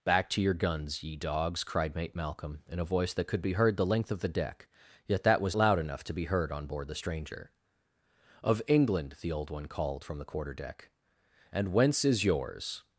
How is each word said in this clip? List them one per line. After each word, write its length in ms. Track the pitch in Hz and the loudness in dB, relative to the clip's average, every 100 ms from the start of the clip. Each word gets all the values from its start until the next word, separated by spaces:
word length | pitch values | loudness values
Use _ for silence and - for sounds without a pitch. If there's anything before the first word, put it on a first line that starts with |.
"Back 280 | - 90 95 | 4 2 2
to 100 | - | 2
your 140 | 98 | 2
guns, 480 | 87 92 78 76 - | 2 0 0 -4 -8
ye 120 | 78 | -8
dogs!" 480 | 78 76 76 82 87 | -6 -2 -2 -2 -4
cried 300 | - 90 80 | -2 0 0
Mate 220 | 80 82 | -2 -6
Malcolm 480 | 87 76 73 73 76 - | -4 -6 -6 -10 -10 -8
in 120 | 87 | -6
a 60 | |
voice 280 | 85 90 90 | 0 0 0
that 140 | - 85 | -2 -4
could 140 | 101 | -2
be 120 | 92 | -2
heard 240 | 90 113 101 | 4 4 4
the 80 | |
length 260 | 92 107 110 | 2 2 0
of 100 | 98 | -2
the 60 | 90 | -2
deck, 400 | 80 76 - - _ - - | -2 -4 -8 -20 _ -20 -20
yet 160 | - 98 | -2 2
that 180 | 110 110 | 4 4
was 140 | 95 104 | 2 4
loud 240 | 107 92 | 4 4
enough 240 | 78 71 | 0 -6
to 100 | - | -6
be 120 | 82 71 | -6 0
heard 260 | 92 76 | 0 0
on 160 | 71 73 | -4 -6
board 180 | 73 71 | -8 -6
the 80 | |
stranger. 560 | 76 - 80 73 - - _ _ _ _ _ _ _ _ - | -6 -6 -6 -8 -12 -14 _ _ _ _ _ _ _ _ -4
"Of 180 | - 110 - | 0 0 4
England," 480 | 151 131 92 71 - | 4 6 2 -2 -6
the 100 | 87 | -4
Old 180 | 78 76 | -4 -4
One 160 | 76 76 | -6 -6
called 380 | - 73 69 | -4 -2 -4
from 160 | - 73 | -8 -8
the 80 | 71 | -6
quarter 260 | 78 73 | -6 -6
deck. 380 | 65 65 - - _ _ _ _ _ _ | -6 -10 -12 -20 _ _ _ _ _ _
"And 220 | 92 98 | -2 2
whence 320 | 95 139 143 | 6 6 4
is 220 | 139 113 95 | 2 4 4
yours?" 580 | 78 64 50 - - _ | 2 0 -8 -10 -10 _